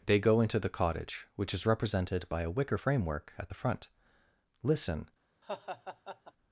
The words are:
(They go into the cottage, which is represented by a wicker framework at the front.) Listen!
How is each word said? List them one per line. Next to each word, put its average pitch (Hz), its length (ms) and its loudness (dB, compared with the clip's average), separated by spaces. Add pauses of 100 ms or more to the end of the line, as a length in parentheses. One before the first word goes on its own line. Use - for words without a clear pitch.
(They 104 120 6
go 110 220 6
into 110 180 2
the 92 100 -2
cottage, 85 680 -2
which 101 180 -4
is 95 120 -4
represented 98 640 2
by 82 140 -2
a 85 100 -2
wicker 113 260 -2
framework 92 640 -2
at - 100 -8
the - 80 -12
front.) - 320 -4 (720)
Listen! 120 480 -2 (1400)